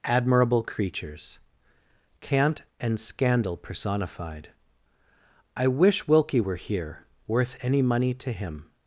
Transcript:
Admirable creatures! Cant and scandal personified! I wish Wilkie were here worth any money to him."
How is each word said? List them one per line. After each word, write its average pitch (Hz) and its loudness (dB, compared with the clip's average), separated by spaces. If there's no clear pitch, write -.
Admirable 123 2
creatures! - -6
Cant 143 0
and 113 -2
scandal 120 0
personified! 87 -6
I 127 0
wish 156 2
Wilkie 151 4
were 95 0
here 85 -6
worth 123 0
any 135 2
money 127 0
to 127 -8
him." 87 -8